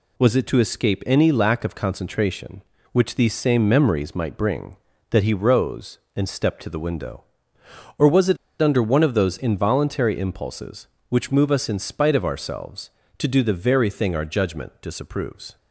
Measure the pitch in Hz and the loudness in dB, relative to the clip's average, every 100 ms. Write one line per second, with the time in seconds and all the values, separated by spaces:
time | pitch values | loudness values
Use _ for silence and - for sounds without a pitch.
0 | _ _ 127 127 - 131 110 - 110 95 | _ _ 2 2 0 0 0 0 -2 0
1 | - 135 160 131 104 117 104 - 101 90 | 0 4 4 4 2 0 -4 -4 -6 -4
2 | 90 - 101 - - - _ _ _ 123 | -6 -2 -2 -2 -14 -18 _ _ _ 0
3 | 117 - 113 - 127 120 104 123 135 76 | 0 2 0 0 0 2 4 4 2 0
4 | 73 92 80 - 107 69 50 90 _ _ | -4 -6 -6 -4 -4 -4 -10 -18 _ _
5 | _ 113 101 101 107 127 76 57 - - | _ 0 2 0 2 2 0 -6 -14 -20
6 | _ - 98 - 95 - - 80 85 82 | _ -6 -6 -2 -4 -4 -10 -6 -6 -6
7 | 62 57 _ _ _ _ - - - - | -8 -14 _ _ _ _ -20 -20 -20 4
8 | 147 175 180 180 _ _ 151 131 110 139 | 4 6 2 -2 _ _ 2 2 2 2
9 | 156 113 95 - 127 98 101 131 147 - | 4 2 2 0 -2 0 2 2 0 0
10 | 117 78 95 - 67 - 50 - - _ | -2 0 -4 -4 -10 -8 -14 -14 -20 _
11 | _ 123 - 139 143 139 - 98 - - | _ -2 2 2 2 0 -2 -6 -6 -2
12 | 147 139 87 67 - 57 50 - - _ | 0 2 -2 -4 -8 -10 -10 -16 -20 _
13 | _ _ 139 135 113 92 113 135 107 - | _ _ 0 2 2 0 0 2 0 0
14 | 101 82 78 104 95 78 60 _ 85 - | -2 -2 -2 -2 -2 -4 -12 _ -12 -12
15 | - 101 78 - - _ _ | -8 -8 -8 -10 -20 _ _